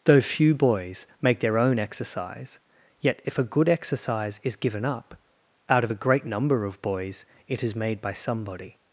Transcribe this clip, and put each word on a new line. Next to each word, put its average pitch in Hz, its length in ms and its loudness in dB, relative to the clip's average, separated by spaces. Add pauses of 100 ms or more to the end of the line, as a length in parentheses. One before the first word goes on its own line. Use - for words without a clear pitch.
Though 143 160 8
few 156 340 2
boys 98 500 0 (160)
make 127 180 2
their 110 180 2
own 123 220 4
exercise, 107 800 -8 (400)
yet - 240 0
if - 140 -4
a 139 60 0
good 151 260 2
exercise 113 720 -2
is 120 120 -4
given 107 280 -4
up, 127 320 -6 (540)
out 127 140 4
of 117 100 -2
a 113 40 -2
great 131 300 2
number 117 400 0
of 98 160 -6
boys, 98 440 -6 (220)
it 127 160 -4
is 110 120 -2
made 110 260 -2
by 101 120 -4
somebody.' 98 680 -6 (140)